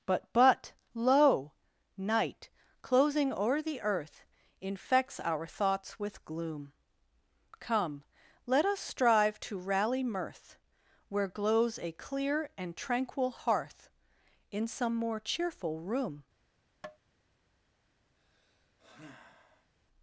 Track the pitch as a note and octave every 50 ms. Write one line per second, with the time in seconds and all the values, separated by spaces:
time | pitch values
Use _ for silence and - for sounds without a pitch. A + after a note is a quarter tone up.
0 | _ - F#3 - - _ _ A#3 B3+ C4+ A#3+ - - - - _ _ _ _ A3+
1 | A#3 B3+ C4+ C#4+ D4+ C#4+ G#3 C3+ C#3+ D3+ _ _ _ _ _ _ _ _ _ -
2 | F#3+ G3+ A3 A3+ F#3 C#3+ - _ - - _ _ _ _ _ _ - - B3+ B3+
3 | C#4+ D4+ C#4 D4+ C#4+ C4+ A#3+ - G3+ A3+ C4+ D#4 D4 D#4+ D4+ B3 - G#3 G3+ E3+
4 | D3 D3+ - - - _ _ _ _ _ _ _ - F#3+ G3 F#3 - - C4 B3+
5 | B3+ - - - - E3+ E3 D3 E3 E3 - - G#3 G3 F#3+ F#3+ - - - -
6 | G#3 G#3 - - _ - D#3+ E3 E3+ E3 D#3 D3 C#3+ C#3+ _ _ _ _ _ _
7 | _ _ _ _ _ _ _ _ _ _ - _ - - A#3 G#3+ F#3 D3+ D3 C#3+
8 | - _ _ _ - - _ _ _ A#3+ B3+ C#4 E4+ G4 G4+ G4 - - - -
9 | B3+ A#3+ A3+ G#3+ G#3 G#3+ G#3+ - - - G#3+ F#3 F3+ F#3+ G3 F#3+ G#3 A3+ B3+ C4
10 | C4 A#3+ G#3 F#3+ E3 G2+ A3+ - - - - _ _ _ _ _ _ _ _ _
11 | _ _ G3 G3+ G3+ F#3 F#3+ - G3+ G#3+ A3 A3+ A#3+ A#3 A3 - - E3+ D#3+ -
12 | - - C4+ C#4 C#4 C#4 C#4+ D#4 D#4 - _ - F#3 F3 E3+ - - - A#3+ B3
13 | C4 - - C#4 B3+ B3+ A#3+ - - B3 G#3+ E3+ C#3+ D3 - - - - _ _
14 | _ _ _ _ _ _ _ _ _ _ - G#3 A3 A3+ - - B3 A#3 A#3 A3+
15 | A3+ A3+ A3 G#3+ _ - - - E4+ F4 - - - D#3+ D#3 D#3+ E3 F#3 A3+ C4+
16 | B3+ F3+ D3 D3 C3+ _ _ _ _ _ _ _ _ _ _ _ - - - _
17 | _ _ _ _ _ _ _ _ _ _ _ _ _ _ _ _ _ _ _ _
18 | _ _ _ _ _ _ _ _ _ _ _ _ _ _ _ _ _ - - C#3
19 | D#3 D3 B2+ - - - - - _ _ _ _ _ _ _ _ _ _ _ _